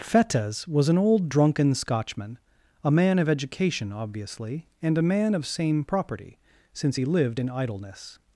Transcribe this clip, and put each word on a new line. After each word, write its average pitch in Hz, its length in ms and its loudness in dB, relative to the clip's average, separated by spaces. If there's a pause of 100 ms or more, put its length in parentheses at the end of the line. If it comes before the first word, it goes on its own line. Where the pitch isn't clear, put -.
Fettes 123 640 0
was 147 220 2
an 170 80 6
old 202 320 4
drunken 143 460 4
Scotchman, 110 640 -6 (440)
a 147 80 2
man 185 280 4
of 156 100 2
education 147 640 -2
obviously, 110 760 -10 (160)
and 160 160 0
a 165 40 2
man 202 340 0
of 156 100 -4
same 156 380 -2
property, - 560 -6 (340)
since 143 240 -2
he 131 100 -2
lived 135 360 0
in 127 100 -2
idleness. 110 680 -8 (160)